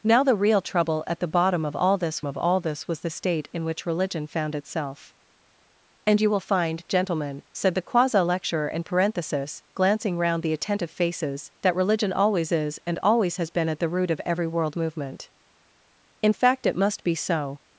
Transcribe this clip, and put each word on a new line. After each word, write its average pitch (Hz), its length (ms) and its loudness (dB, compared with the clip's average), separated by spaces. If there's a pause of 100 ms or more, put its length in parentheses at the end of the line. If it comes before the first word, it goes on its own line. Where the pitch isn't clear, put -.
"Now 226 200 6
the 262 120 4
real 202 260 4
trouble 160 440 0
at - 140 -4
the 175 80 -2
bottom 175 360 2
of 147 120 -4
all 190 240 2
this 165 240 -4
of 143 120 -4
all 180 260 2
this 156 260 -4
was 165 140 -2
the 165 100 -4
state 170 420 -2
in 165 120 -4
which 160 200 -4
Religion 170 400 -2
found 156 300 -4
itself. 143 600 -8 (920)
And 208 120 6
you 208 120 4
will 202 80 2
find, 165 500 -2
gentlemen," 156 540 0 (100)
said 180 220 0
the 180 80 0
quasi 247 340 2
lecturer 175 500 0
in 165 160 -4
parenthesis, 180 800 -2 (140)
glancing 190 420 0
round 170 240 0
the 160 120 0
attentive 190 360 -2
faces, 151 600 -4 (100)
"that 180 140 2
Religion 196 360 0
always 196 400 0
is 151 360 0
and 170 160 -2
always 208 340 2
has 165 140 -2
been 160 180 0
at 160 100 -4
the 165 100 0
root 180 200 -2
of 160 160 -2
every 170 220 -2
world 165 280 -2
movement. 156 540 -6 (960)
In 214 100 4
fact 254 320 2
it 190 100 2
must 202 280 0
be 170 100 0
so. 147 480 -4 (180)